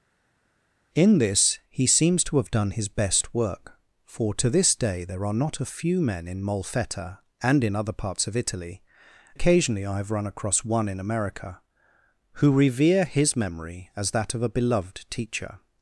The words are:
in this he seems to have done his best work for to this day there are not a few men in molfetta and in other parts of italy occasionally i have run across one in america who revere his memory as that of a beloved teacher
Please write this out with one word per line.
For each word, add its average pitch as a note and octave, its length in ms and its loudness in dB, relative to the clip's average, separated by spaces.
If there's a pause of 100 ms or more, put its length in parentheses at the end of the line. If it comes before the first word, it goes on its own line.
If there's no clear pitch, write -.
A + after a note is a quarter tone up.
(920)
in F#3 260 6
this G2+ 380 2 (120)
he C3 160 0
seems E3+ 380 4
to - 120 -2
have B2+ 140 2
done G#2+ 200 0
his G2+ 180 -4
best - 440 -2
work A2 460 -4 (260)
for G#2+ 300 -2
to B2 160 0
this F3+ 240 2
day F2+ 300 -2
there F#2 200 -6
are G#2 100 -2
not C#3 260 -2
a B2 100 -6
few F3+ 300 -2
men F#2 260 -2
in F#2 160 -6
molfetta G2 760 -6 (220)
and C3+ 220 4
in G#2 140 0
other G#2+ 160 -4
parts - 340 -4
of G2+ 80 -8
italy F2+ 480 -6 (500)
occasionally D3+ 520 4
i G2 120 -4
have G2+ 160 -4
run G#2 140 -2
across - 380 -2
one A2 240 0
in F#2+ 120 -6
america G2+ 600 -6 (760)
who D3 180 4
revere C#3+ 520 4
his C#3+ 300 0
memory F2+ 640 -6
as G#2 160 -4
that A2 220 -2
of A#2 80 -2
a A#2+ 120 -2
beloved A#2+ 560 0
teacher - 520 -8 (200)